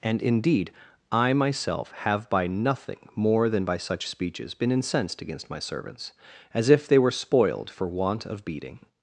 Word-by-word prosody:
And 110 0 0
indeed 115 -3 +2 0.4
I 120 +3 +4
myself 135 0 0
have 105 +2 -2
by 95 -2 +2
nothing 115 +9 -3
more 110 +1 +3
than 105 -4 0
by 90 0 -1
such - - -5
speeches 90 -2 -6
been 120 +1 -1
incensed 130 0 -1
against - - -10
my - - -8
servants, - - -8 0.4
as 115 +3 0
if 150 0 +7
they 140 - +7
were 125 -1 +6
spoiled 125 - +1
for 95 - -5
want 95 +5 -2
of 105 -2 -10
beating. 70 -6 -10
110 Hz, 175 wpm, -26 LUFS, 95-125 Hz, 0.4 s, if